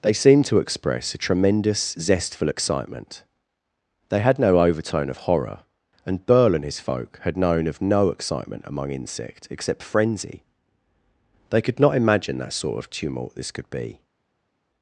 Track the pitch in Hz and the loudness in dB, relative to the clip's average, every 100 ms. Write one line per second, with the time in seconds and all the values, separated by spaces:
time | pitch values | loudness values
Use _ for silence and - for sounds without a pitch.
0 | 107 107 135 143 139 107 - - 76 60 | 0 4 6 6 6 2 0 -6 -4 -4
1 | - - - 90 98 107 104 104 - - | -6 -8 -2 2 4 4 0 -2 -6 -6
2 | 82 92 - - 76 - - 69 57 64 | 0 0 0 -4 -4 -2 -4 -4 -4 -12
3 | 52 - _ _ _ _ _ _ _ _ | -16 -20 _ _ _ _ _ _ _ _
4 | _ 104 117 135 113 90 87 80 - 82 | _ 0 2 4 4 6 4 0 -4 -4
5 | 69 67 - 85 57 50 _ _ _ _ | -4 -6 -2 -2 -2 -12 _ _ _ _
6 | - 92 - 123 120 80 73 - - 64 | -8 -6 2 4 4 2 -4 -8 -6 -6
7 | 60 - 87 85 90 82 80 76 95 101 | -8 -6 -6 -2 0 0 -2 -2 0 2
8 | 98 - - 71 50 50 - 69 69 67 | 2 0 -6 -8 -8 -14 -10 -8 -6 -8
9 | 62 - 57 - - - - - - 107 | -10 -12 -12 -16 -18 -8 -6 -6 -2 0
10 | 110 104 - - _ _ _ _ _ _ | 2 -2 -8 -16 _ _ _ _ _ _
11 | _ _ _ _ _ 110 117 120 143 143 | _ _ _ _ _ 0 0 2 4 4
12 | 110 104 - 65 64 - 73 55 - - | 4 2 0 -6 -6 -6 -6 -6 -8 -8
13 | 73 64 62 - - - - 69 57 - | -6 -6 -10 -10 -10 -12 -10 -10 -10 -12
14 | _ _ _ _ _ _ _ _ | _ _ _ _ _ _ _ _